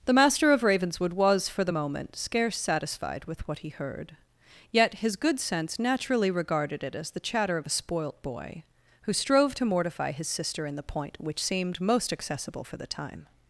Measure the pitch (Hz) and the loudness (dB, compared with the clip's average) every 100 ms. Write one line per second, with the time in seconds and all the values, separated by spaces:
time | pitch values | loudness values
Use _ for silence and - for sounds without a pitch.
0 | - 254 277 269 311 277 220 190 180 - | 6 6 6 6 6 6 6 4 2 -2
1 | 180 180 196 196 - - 180 160 147 139 | -2 4 4 4 0 -2 0 0 -2 -4
2 | - - - 233 233 - - 156 156 - | -8 -10 -4 0 0 -2 -2 -2 -2 -6
3 | - - - 165 - 147 156 - 139 - | -6 -6 -8 -10 -8 -8 -8 -8 -8 -8
4 | 156 - _ _ _ - _ 226 226 - | -12 -16 _ _ _ -20 _ 4 4 2
5 | 226 190 311 269 - 170 160 - 240 262 | -4 2 0 0 -2 -2 -4 -2 0 0
6 | - 247 190 175 170 160 147 147 139 - | 0 2 2 0 0 -2 -2 -4 -6 -8
7 | 151 165 - 233 202 170 143 - - 170 | -8 -8 -4 -2 0 -2 -2 -6 -2 -4
8 | 151 - 139 117 69 165 _ _ _ _ | -4 -6 -8 -8 -10 -14 _ _ _ _
9 | - 202 - 269 285 269 240 180 170 - | -2 -2 4 6 6 2 0 2 0 -2
10 | 139 139 156 - 165 - 151 143 - 156 | -4 -4 -6 -4 -4 -4 -6 -6 -6 -6
11 | 143 - 156 147 - 190 180 170 185 240 | -6 -8 -6 -4 -2 -2 -2 -2 2 2
12 | - 165 - 143 - 131 - - - - | 0 -6 -6 -6 -6 -10 -10 -10 -10 -8
13 | 147 165 151 _ | -10 -12 -20 _